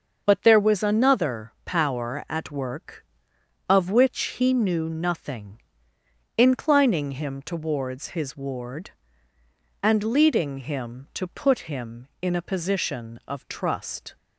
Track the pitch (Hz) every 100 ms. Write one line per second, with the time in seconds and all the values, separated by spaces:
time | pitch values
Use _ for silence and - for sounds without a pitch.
0 | _ _ - 202 226 220 208 208 208 214
1 | 262 277 151 113 110 _ - 175 151 123
2 | 117 135 - 156 - 143 131 139 - -
3 | _ _ _ _ _ _ - 196 175 214
4 | 262 - - - 254 254 202 170 160 160
5 | 175 170 - 120 101 110 _ _ _ _
6 | _ _ _ - 254 254 - 285 269 170
7 | 143 135 147 135 - 170 160 147 131 131
8 | - 170 139 - 139 127 120 139 190 _
9 | _ _ _ _ _ _ _ _ 214 220
10 | 214 262 311 247 147 135 123 143 117 123
11 | 139 - - - 277 262 - 139 117 117
12 | 127 _ 180 175 - 190 170 196 - 131
13 | 113 113 - 139 _ - 175 98 - -
14 | - _ _